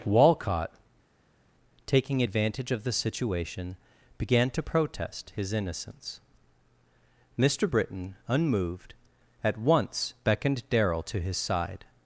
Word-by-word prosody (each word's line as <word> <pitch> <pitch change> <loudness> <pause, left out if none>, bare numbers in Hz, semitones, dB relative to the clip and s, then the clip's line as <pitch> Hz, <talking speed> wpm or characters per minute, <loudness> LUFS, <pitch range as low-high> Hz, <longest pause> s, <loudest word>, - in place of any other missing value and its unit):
Walcott, 135 +10 +5 1.1
taking 135 -1 +3
advantage 110 +3 0
of 115 -5 -1
the 125 - -2
situation, 90 -5 -2 0.4
began 125 0 +3
to 160 - -3
protest 160 -2 -2
his 100 0 -4
innocence. 100 -6 -5 1.2
Mister 140 - +3
Britton, 95 - -1
unmoved, 105 - 0 0.5
at - - +1
once 155 +7 +2
beckoned 120 +4 +1
Darrell 100 -9 +3
to 105 - -4
his 90 +1 -3
side. 85 -4 -2
110 Hz, 105 wpm, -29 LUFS, 95-130 Hz, 1.2 s, Walcott